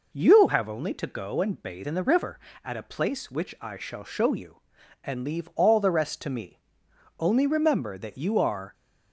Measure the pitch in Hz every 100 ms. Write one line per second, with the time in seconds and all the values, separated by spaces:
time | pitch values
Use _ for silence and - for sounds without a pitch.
0 | _ 139 185 440 403 139 107 110 170 -
1 | 160 117 98 135 208 160 98 90 120 170
2 | 185 339 98 - - - - 117 - -
3 | 165 269 - 131 180 - 113 98 - 107
4 | 101 - 233 185 85 - _ _ - _
5 | - 127 131 165 160 - 190 220 196 170
6 | 151 - 151 127 95 _ _ _ _ _
7 | _ - 165 240 277 311 311 240 110 95
8 | 107 127 170 220 135 101 98 _ _ _
9 | _